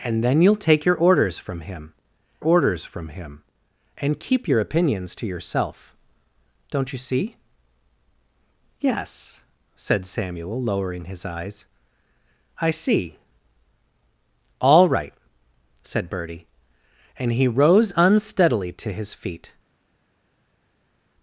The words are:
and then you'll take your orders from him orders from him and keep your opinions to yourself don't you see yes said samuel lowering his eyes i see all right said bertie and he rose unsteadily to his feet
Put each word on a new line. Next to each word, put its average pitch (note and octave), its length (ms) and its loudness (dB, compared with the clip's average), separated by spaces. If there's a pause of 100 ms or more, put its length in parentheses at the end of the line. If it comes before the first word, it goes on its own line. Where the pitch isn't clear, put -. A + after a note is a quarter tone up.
and A2+ 200 0
then C3+ 180 4
you'll G3+ 140 6
take D#3+ 300 4
your F3+ 100 2
orders D#3+ 420 2
from F2 240 -10
him D#2+ 320 -12 (460)
orders D3 440 2
from E2+ 260 -10
him D2+ 340 -12 (560)
and C#3+ 200 -2
keep - 280 -2
your C3 120 4
opinions G#2+ 580 0
to - 100 -6
yourself F2+ 680 -4 (760)
don't C3+ 220 -2
you B2+ 60 -8
see D3 380 -4 (1400)
yes - 640 -4 (320)
said F#2+ 320 -2
samuel F#2 540 -6
lowering G2 440 -4
his F#2 200 -10
eyes F2 420 -10 (960)
i E3 80 0
see D3+ 500 -2 (1400)
all D#3+ 280 6
right F2 260 -2 (680)
said F#2+ 260 -4
bertie E2+ 380 -8 (720)
and A#2+ 140 -2
he B2+ 160 2
rose E3 480 4
unsteadily E3+ 800 2
to - 180 -8
his G2+ 220 -6
feet - 400 -10 (1700)